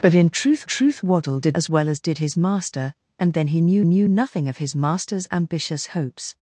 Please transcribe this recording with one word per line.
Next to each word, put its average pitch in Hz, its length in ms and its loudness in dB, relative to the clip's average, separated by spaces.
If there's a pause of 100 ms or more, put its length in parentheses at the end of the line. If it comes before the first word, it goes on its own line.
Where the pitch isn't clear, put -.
But 175 140 6
in 170 160 6
truth - 360 0
truth - 380 0
Waddle 160 380 0
did 151 180 0
as 165 160 -2
well 156 200 2
as 147 100 -2
did 156 200 -4
his 156 180 -4
master; 170 580 -2 (240)
and 175 140 2
then 156 160 0
he 165 120 2
knew 190 240 4
knew 190 240 4
nothing 196 400 0
of 131 100 -6
his 143 180 -6
master's 175 560 -4
ambitious 165 560 -4
hopes. - 480 -8 (180)